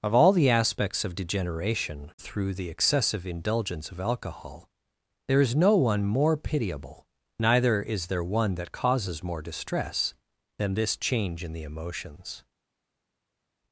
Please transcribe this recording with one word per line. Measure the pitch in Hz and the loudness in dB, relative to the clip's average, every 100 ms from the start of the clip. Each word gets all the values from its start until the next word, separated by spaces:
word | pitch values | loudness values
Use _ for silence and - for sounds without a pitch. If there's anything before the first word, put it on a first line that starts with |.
Of | 110 | 4
all | 117 165 | 8 8
the | 196 135 | 8 6
aspects | 117 113 - 101 - | 6 4 0 -2 0
of | 101 | -4
degeneration | 87 87 101 90 82 98 113 - 73 76 - | -4 -2 0 0 -2 -2 -2 -4 -8 -10 -14
through | - 107 98 | -8 -2 -2
the | 95 87 | -2 -6
excessive | 80 - 143 - 101 90 | -2 0 2 0 -2 -4
indulgence | 85 104 113 104 82 - | -4 0 0 -2 -6 -8
of | 87 | -4
alcohol, | 98 123 92 - 73 - - _ _ _ _ _ - | -2 -2 -4 -8 -12 -14 -18 _ _ _ _ _ 0
there | 139 | 2
is | 131 | 4
no | 131 185 | 4 4
one | 208 123 104 | 6 4 2
more | 101 117 156 151 | 2 2 2 0
pitiable, | - 151 104 76 - - _ _ _ - | -2 -2 -2 -4 -8 -16 _ _ _ 0
neither | 110 123 123 107 | 4 4 4 2
is | 104 107 - | 0 -4 -2
there | 90 | -4
one | 87 107 110 | 0 0 0
that | 87 85 | -2 -6
causes | - 123 131 95 80 | -2 0 0 -2 -6
more | 87 82 | -6 -6
distress, | 80 - - 170 80 - - - _ _ _ - | -8 -10 -4 -4 -4 -4 -6 -6 _ _ _ -4
than | 101 | -2
this | 98 110 - | 0 -2 -2
change | - 120 95 82 | -2 0 -2 -4
in | 85 | -6
the | 80 | -8
emotions. | 76 76 82 - 82 73 - - _ _ _ _ _ _ _ _ _ _ _ _ _ | -8 -6 -6 -8 -10 -14 -14 -14 _ _ _ _ _ _ _ _ _ _ _ _ _